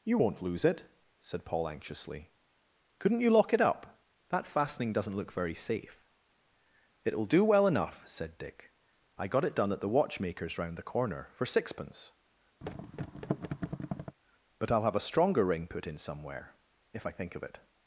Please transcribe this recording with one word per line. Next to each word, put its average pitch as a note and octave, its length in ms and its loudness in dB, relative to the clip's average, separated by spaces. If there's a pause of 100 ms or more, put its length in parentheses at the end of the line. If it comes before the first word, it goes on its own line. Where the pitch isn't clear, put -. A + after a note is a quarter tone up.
"You A#3 140 2
won't A#2 240 4
lose F2+ 240 0
it?" F3+ 200 2 (360)
said - 240 -8
Paul E2 240 -2
anxiously. D2+ 640 -10 (680)
"Couldn't A#3 220 2
you A#3+ 100 6
lock A3 220 8
it A3+ 80 4
up? - 460 0 (240)
that - 160 0
fastening C3 480 0
doesn't G#2 220 0
look G2 140 -4
very F2 240 -2
safe." - 540 -4 (960)
"It A2 100 0
will G#2+ 120 -2
do F3 180 6
well G3+ 220 6
enough," A2 420 0
said - 300 -8
Dick. - 340 -14 (460)
"I G2 100 -4
got C3 160 2
it D#3+ 100 -2
done G2+ 180 2
at - 100 -2
the G#2 120 -2
watchmaker's F#2 640 -2
round E2+ 200 -6
the - 120 -12
corner, G#2 440 -4
for - 100 -4
sixpence. - 680 -2 (2500)
But A2+ 120 -2
I'll A2 140 4
have G#2 100 2
a - 140 2
stronger D#3+ 340 4
ring E2+ 240 0
put - 200 -8
in D#2 100 -8
somewhere, D2 600 -8 (360)
if G#2+ 140 -8
I D#2+ 40 -4
think F#2 240 -8
of - 60 -8
it." - 180 -12 (280)